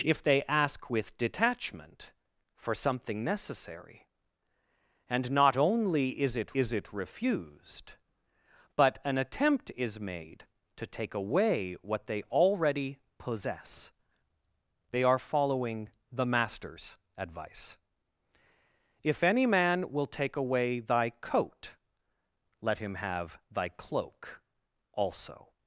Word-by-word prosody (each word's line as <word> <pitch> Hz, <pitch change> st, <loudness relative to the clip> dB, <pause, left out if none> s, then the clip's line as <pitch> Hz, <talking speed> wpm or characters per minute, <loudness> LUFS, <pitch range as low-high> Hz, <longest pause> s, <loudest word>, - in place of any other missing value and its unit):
If 160 Hz, 0 st, +2 dB
they 140 Hz, -2 st, +5 dB
ask 145 Hz, -1 st, +1 dB
with 110 Hz, -3 st, -2 dB
detachment 230 Hz, -, -1 dB, 0.4 s
for -, -, -3 dB
something 120 Hz, -6 st, -2 dB
necessary, 190 Hz, -, -6 dB, 1.0 s
and 125 Hz, 0 st, 0 dB
not 140 Hz, -1 st, +7 dB
only 155 Hz, -, +2 dB
is 135 Hz, -3 st, +1 dB
it 115 Hz, +3 st, -4 dB
is 125 Hz, -3 st, +2 dB
it 105 Hz, -2 st, -4 dB
refused, 100 Hz, -, -5 dB, 0.8 s
but 135 Hz, -, +6 dB
an 135 Hz, -2 st, 0 dB
attempt 275 Hz, -, +2 dB
is 115 Hz, -4 st, -3 dB
made 85 Hz, -5 st, -9 dB, 0.3 s
to -, -, -7 dB
take -, -, -7 dB
away 105 Hz, -, +1 dB
what 105 Hz, +1 st, -4 dB
they 105 Hz, -1 st, -3 dB
already 145 Hz, -7 st, +3 dB, 0.2 s
possess, 115 Hz, -5 st, -6 dB, 1.0 s
they 125 Hz, +1 st, +1 dB
are 130 Hz, 0 st, +6 dB
following 125 Hz, -7 st, -1 dB, 0.2 s
the 130 Hz, +1 st, 0 dB
Master's 120 Hz, -3 st, -1 dB, 0.2 s
advice: 95 Hz, -4 st, -9 dB, 1.2 s
"If 155 Hz, +2 st, 0 dB
any 245 Hz, +9 st, +6 dB
man 180 Hz, -, +4 dB
will 145 Hz, 0 st, -1 dB
take 140 Hz, -2 st, -3 dB
away 125 Hz, -3 st, +1 dB
thy 120 Hz, 0 st, +2 dB
coat, 120 Hz, 0 st, -3 dB, 0.9 s
let 110 Hz, -1 st, 0 dB
him 100 Hz, -3 st, -7 dB
have 90 Hz, -4 st, -5 dB
thy -, -, -2 dB
cloak -, -, -7 dB, 0.5 s
also." -, -, -5 dB
130 Hz, 110 wpm, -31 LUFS, 110-150 Hz, 1.2 s, not